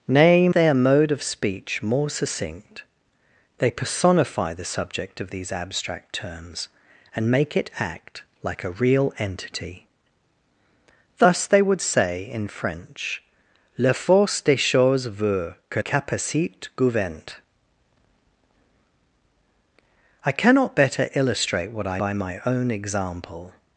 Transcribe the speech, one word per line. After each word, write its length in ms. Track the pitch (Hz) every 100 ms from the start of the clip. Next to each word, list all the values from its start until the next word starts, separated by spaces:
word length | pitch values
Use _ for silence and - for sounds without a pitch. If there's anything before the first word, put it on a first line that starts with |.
| -
Nay, 420 | 135 165 175 180
their 260 | 180 165
mode 360 | 131 127 143 151
of 120 | 143
speech 600 | - - 107 95 - -
more 280 | 107 127 147
succinct, 720 | - 143 - 85 85 _ 220 _ _ _ _ _ _ _ _
they 120 | 127
personify 840 | - - - 180 180 131 - 85
the 120 | 90
subject 560 | 90 - 87 - 90 -
of 100 | 98
these 220 | 95 92
abstract 600 | 92 87 - - 87 _
terms, 560 | - 90 82 85 85 - _ _ _ _
and 160 | - 113
make 260 | 127 151 185
it 140 | - -
act 440 | 92 82 - - - _
like 200 | 92 87
a 100 | 98
real 420 | 92 123 135 139 -
entity. 680 | 104 92 - - 87 92 _ _ _ _ _ _ _ _ _ _ _ _ _ _
Thus 280 | 180 175 -
they 160 | 202
would 180 | 196 190
say 500 | - - 92 87 104
in 200 | 120 104
French, 760 | - 107 82 95 - - - _ _ _ _ _ -
"La 160 | 127
force 480 | - - 190 202 -
des 160 | - 131
choses 480 | - 135 127 135
veut 500 | 123 101 104 98 82 - _
que 120 | 113
capacites 920 | - 143 - 110 - 151 185 _ - -
gouvernent." 600 | 127 117 92 78 - - _ _ _ _ _ _ _ _ _ _ _ _ _ _ _ _ _ _ _ _ _ _ _ _ _ _ _ _ 143
I 60 |
cannot 420 | - 220 269 254
better 340 | - 135 - 127
illustrate 560 | 143 135 104 - 92 92
what 160 | 113 95
I 160 | 92
by 160 | 101
my 280 | 101 92 90 123
own 240 | 127 123
example. 840 | 104 101 101 92 87 - 85 90 _ _